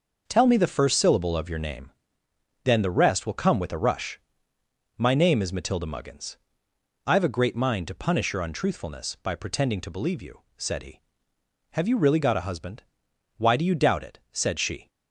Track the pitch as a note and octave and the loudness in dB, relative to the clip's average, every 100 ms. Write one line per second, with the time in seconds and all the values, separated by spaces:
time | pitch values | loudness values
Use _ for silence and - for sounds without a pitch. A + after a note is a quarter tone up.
0 | _ _ _ A3 B3+ A#3+ F3+ - C#3 - | _ _ _ 4 6 6 4 2 2 4
1 | F#3 A2+ E2+ E2 E2 D#2+ D#2 B1+ C2+ _ | 4 4 2 -2 -2 -6 -6 -8 -14 _
2 | _ _ _ _ _ _ B2 A2+ F#2+ F#2 | _ _ _ _ _ _ 0 2 2 4
3 | F3 G2 - - F#3+ B2 F2+ E2 A#2 - | 2 2 -6 0 2 2 -2 0 0 -2
4 | - - _ _ _ _ _ _ _ - | -8 -14 _ _ _ _ _ _ _ -2
5 | A#2+ C3+ F3 C3 F#2 F#2 - F2+ D#2+ C2 | 0 4 4 2 0 -4 -4 -4 -4 -8
6 | B1+ C2 - - _ _ _ _ _ _ | -12 -14 -16 -16 _ _ _ _ _ _
7 | - F3 E3+ A2+ B2 - C3 G#2+ E2+ F2+ | 0 2 2 2 0 2 -2 -2 -4 -6
8 | - E3+ - G2 E2+ D#2 G3 - E2+ C2+ | 0 0 0 -4 -4 -2 -4 -4 -10 -8
9 | - - F#2+ F2 G2+ - C#3 G2+ F2 F#2 | -10 -8 -6 -6 -6 -2 0 -2 -4 -6
10 | C#3 F3+ D2+ - _ _ - D#2 C2+ - | -4 -6 -10 -18 _ _ -6 -6 -8 -20
11 | _ _ _ _ _ _ _ - F3+ B3 | _ _ _ _ _ _ _ -4 0 4
12 | C#3+ D#3 C#3 G2+ F#2 E2+ F2+ A2 _ _ | 4 4 0 0 -4 -8 -10 -14 _ _
13 | _ _ _ _ A2+ B2 F3 D#3+ C#3 E2+ | _ _ _ _ 2 2 0 2 2 2
14 | - - _ - A2 E2 - D2+ - _ | -4 -18 _ -4 -4 -2 -6 -6 -12 _
15 | _ | _